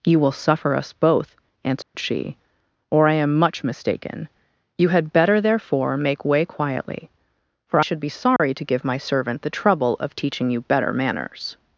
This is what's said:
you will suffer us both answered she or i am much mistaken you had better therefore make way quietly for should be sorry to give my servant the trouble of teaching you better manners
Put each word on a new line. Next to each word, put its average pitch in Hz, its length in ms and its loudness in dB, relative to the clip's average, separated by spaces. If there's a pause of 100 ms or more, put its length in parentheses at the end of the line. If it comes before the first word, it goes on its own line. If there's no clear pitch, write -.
you 165 140 4
will 139 120 4
suffer 151 440 0
us 139 180 -6
both - 420 0 (280)
answered - 360 -6
she - 380 -6 (520)
or 156 180 4
i 156 60 4
am 147 240 0
much 160 260 0
mistaken - 680 -6 (480)
you 175 100 4
had 160 240 2
better 196 300 4
therefore 139 560 0
make 143 260 -2
way 147 220 2
quietly - 640 -6 (560)
for 165 140 2
should 156 200 0
be 151 100 -6
sorry 170 440 0
to 147 120 -6
give 127 200 -2
my 131 140 -2
servant 123 420 -2
the - 80 -6
trouble 143 460 0
of 139 200 -6
teaching - 360 -2
you 120 100 -2
better 135 320 0
manners 120 640 -6 (200)